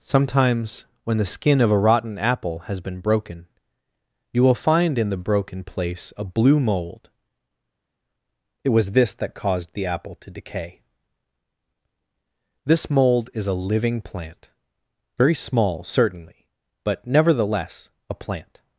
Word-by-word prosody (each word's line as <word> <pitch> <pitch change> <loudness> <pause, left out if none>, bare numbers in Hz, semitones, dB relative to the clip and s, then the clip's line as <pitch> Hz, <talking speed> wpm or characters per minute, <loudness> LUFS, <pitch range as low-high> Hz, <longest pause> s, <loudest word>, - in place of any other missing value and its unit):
Sometimes 130 -5 +1 0.2
when 115 -1 -1
the 105 -4 +1
skin 145 -3 +3
of 115 -3 +4
a 105 - +5
rotten 110 +1 +2
apple 100 -8 -1
has 95 +2 -7
been 90 0 -9
broken 105 -5 -2 0.9
you 120 - +3
will 130 -1 +6
find 160 +1 +2
in 110 -3 +1
the 100 - -3
broken 95 0 -2
place 90 -1 -6
a 105 - -6
blue 115 +9 +4
mold. 95 - -3 1.6
It - - +3
was 110 -4 +2
this 125 -2 +3
that - - -6
caused 90 -3 -3
the 100 -2 -4
apple 85 -1 -6
to - - -19
decay. - - -10 1.8
This 160 +2 +3
mold 125 -4 +3
is 105 -3 -4
a 95 - 0
living 110 +5 -1
plant; 85 -4 -13 0.7
very 135 +7 +5
small, 100 - 0
certainly, 90 -10 -2 0.4
but - - -3
nevertheless 120 - +1 0.2
a - - -6
plant. - - -10
110 Hz, 135 wpm, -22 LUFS, 95-125 Hz, 1.8 s, will